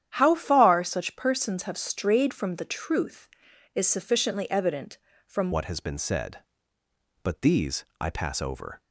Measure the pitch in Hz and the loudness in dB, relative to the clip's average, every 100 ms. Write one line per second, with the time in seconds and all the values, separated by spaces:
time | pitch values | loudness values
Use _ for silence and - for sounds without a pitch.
0 | _ - 285 330 - 277 214 175 180 180 | _ 2 4 4 4 8 8 6 0 -4
1 | - - 254 254 - 185 - 202 - - | -6 -4 -2 0 -2 -4 -6 -8 -8 -2
2 | 202 226 277 - 190 170 170 - - 311 | 2 4 2 -2 -6 -4 -8 -8 -2 0
3 | - - - _ _ - _ - - 190 | 0 -8 -20 _ _ -20 _ -2 0 0
4 | - 233 240 196 190 196 185 143 - - | 0 0 0 -4 -2 0 0 -4 -10 -18
5 | _ _ _ - 90 80 - 82 - 73 | _ _ _ -4 -2 -2 -4 -6 -6 -6
6 | - 82 52 - _ _ _ _ _ _ | -4 -4 -4 -14 _ _ _ _ _ _
7 | _ _ 95 - 139 160 71 - - _ | _ _ -6 0 2 2 0 -6 -10 _
8 | 80 - 73 - 67 65 50 - _ | -6 -4 -6 -4 -6 -8 -12 -16 _